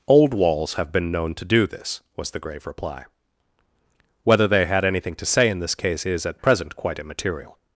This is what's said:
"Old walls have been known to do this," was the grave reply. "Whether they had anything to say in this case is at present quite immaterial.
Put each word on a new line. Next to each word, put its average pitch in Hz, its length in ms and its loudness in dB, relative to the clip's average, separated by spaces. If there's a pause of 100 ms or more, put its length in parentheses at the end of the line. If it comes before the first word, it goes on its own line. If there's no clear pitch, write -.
"Old 143 260 8
walls 82 400 0
have 82 180 -4
been 87 200 0
known 82 240 -4
to - 100 -10
do 107 220 4
this," - 340 -10 (140)
was - 160 -8
the 82 80 -10
grave 78 260 -12
reply. 71 400 -10 (1200)
"Whether 110 240 6
they 95 180 4
had 95 180 0
anything 92 300 -2
to - 140 -10
say 127 200 4
in 98 120 -2
this 85 160 -6
case 87 320 -4
is 90 180 -2
at 82 160 -6
present 110 340 0
quite 80 220 -6
immaterial. 76 640 -8 (160)